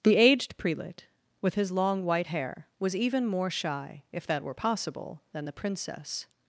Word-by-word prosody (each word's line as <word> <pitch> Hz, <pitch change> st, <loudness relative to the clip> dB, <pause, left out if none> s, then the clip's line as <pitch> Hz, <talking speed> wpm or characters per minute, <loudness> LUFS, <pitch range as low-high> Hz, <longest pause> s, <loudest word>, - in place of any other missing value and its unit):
The 215 Hz, -1 st, +8 dB
aged 245 Hz, +3 st, +8 dB
prelate, 180 Hz, 0 st, -4 dB, 0.4 s
with 190 Hz, -, +3 dB
his 205 Hz, -2 st, 0 dB
long 190 Hz, +1 st, +2 dB
white 170 Hz, 0 st, +2 dB
hair, 155 Hz, -2 st, -5 dB
was 190 Hz, -1 st, 0 dB
even 250 Hz, +4 st, +2 dB
more 185 Hz, -2 st, 0 dB
shy, 145 Hz, -3 st, -4 dB
if 175 Hz, -1 st, -6 dB
that 150 Hz, -3 st, 0 dB
were 135 Hz, -, -6 dB
possible, 195 Hz, -, -3 dB
than 150 Hz, -1 st, -6 dB
the 145 Hz, -, -8 dB
princess. 175 Hz, -5 st, -5 dB
185 Hz, 175 wpm, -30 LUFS, 155-200 Hz, 0.4 s, The